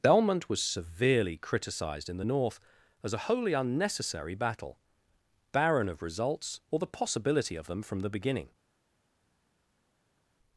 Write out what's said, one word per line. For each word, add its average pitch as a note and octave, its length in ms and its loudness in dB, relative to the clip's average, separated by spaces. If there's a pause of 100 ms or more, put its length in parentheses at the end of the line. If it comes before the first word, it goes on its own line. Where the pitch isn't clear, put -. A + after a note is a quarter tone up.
Belmont F#3+ 480 6
was G2+ 140 0
severely F#2 720 2
criticised D#2+ 720 -4
in F2+ 80 -6
the F#2 80 -4
North B2 380 0 (420)
as G#2+ 100 -4
a A2+ 120 -4
wholly A3+ 320 0
unnecessary C3 800 -2
battle, A2 440 -4 (760)
barren C#3 360 4
of E2 140 -6
results, G#2 580 -4 (100)
or - 80 2
the F3+ 80 0
possibility C#3 720 -2
of D#2 120 -8
them F2+ 160 -4
from G2 180 -4
the G2 100 -2
beginning. G#2 380 -2 (2000)